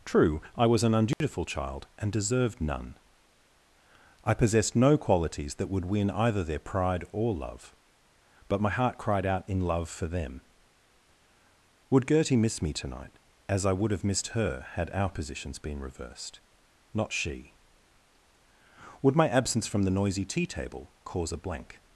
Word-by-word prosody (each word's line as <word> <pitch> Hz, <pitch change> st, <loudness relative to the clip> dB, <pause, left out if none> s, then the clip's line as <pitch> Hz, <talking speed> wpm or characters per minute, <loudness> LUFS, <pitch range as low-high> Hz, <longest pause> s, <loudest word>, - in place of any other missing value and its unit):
True, 75 Hz, +1 st, +4 dB
I 120 Hz, -, +4 dB
was 115 Hz, 0 st, +5 dB
an 115 Hz, -1 st, +5 dB
undutiful 110 Hz, 0 st, +1 dB
child, -, -, -6 dB
and 105 Hz, -1 st, -3 dB
deserved 115 Hz, 0 st, 0 dB
none. 65 Hz, -5 st, -5 dB, 1.3 s
I 110 Hz, -, +3 dB
possessed 110 Hz, -1 st, +3 dB
no 135 Hz, +5 st, +8 dB
qualities 75 Hz, -, 0 dB
that 95 Hz, -2 st, -4 dB
would 95 Hz, -2 st, -2 dB
win 100 Hz, +2 st, +1 dB
either 105 Hz, 0 st, +1 dB
their 80 Hz, -3 st, -4 dB
pride 90 Hz, -2 st, -2 dB
or 110 Hz, +2 st, 0 dB
love, 80 Hz, -9 st, -10 dB, 0.7 s
but 100 Hz, 0 st, 0 dB
my 105 Hz, -, +3 dB
heart 125 Hz, +3 st, 0 dB
cried 100 Hz, -5 st, 0 dB
out 95 Hz, -3 st, -1 dB
in 95 Hz, -2 st, -1 dB
love 85 Hz, -1 st, -1 dB
for 95 Hz, -, -6 dB
them. 80 Hz, -7 st, -6 dB, 1.5 s
Would 135 Hz, -1 st, +5 dB
Gertie 155 Hz, -3 st, +5 dB
miss 110 Hz, 0 st, +2 dB
me 75 Hz, -, -2 dB
tonight, 65 Hz, 0 st, -9 dB, 0.3 s
as 100 Hz, 0 st, +1 dB
I 95 Hz, -, +4 dB
would 105 Hz, +4 st, 0 dB
have 100 Hz, -, -2 dB
missed 100 Hz, -1 st, 0 dB
her 105 Hz, -, -2 dB
had -, -, -3 dB
our 95 Hz, 0 st, 0 dB
positions -, -, -9 dB
been 75 Hz, -2 st, -9 dB
reversed? 65 Hz, -2 st, -12 dB, 0.5 s
Not -, -, -2 dB
she. 65 Hz, -, -4 dB, 1.5 s
Would 135 Hz, +1 st, +5 dB
my 160 Hz, -1 st, +7 dB
absence 120 Hz, -4 st, +2 dB
from 105 Hz, -3 st, 0 dB
the 95 Hz, -, +2 dB
noisy 100 Hz, 0 st, 0 dB
tea 175 Hz, -, -1 dB
table -, -, -10 dB
cause -, -, -4 dB
a -, -, -6 dB
blank? -, -, -10 dB
100 Hz, 160 wpm, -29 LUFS, 85-115 Hz, 1.5 s, no